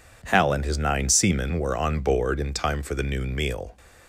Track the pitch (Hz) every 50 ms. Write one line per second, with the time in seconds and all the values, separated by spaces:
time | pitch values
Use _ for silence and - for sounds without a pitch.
0 | _ - - - - - - 95 82 71 69 69 71 73 76 71 76 71 71 69
1 | 67 65 - - - 98 80 65 64 67 85 82 71 67 64 60 78 78 78 78
2 | 67 69 67 62 62 65 67 71 73 69 69 - - 76 73 73 67 - 69 67
3 | 69 69 69 65 65 65 64 69 76 67 60 50 50 50 - - - - - -
4 | -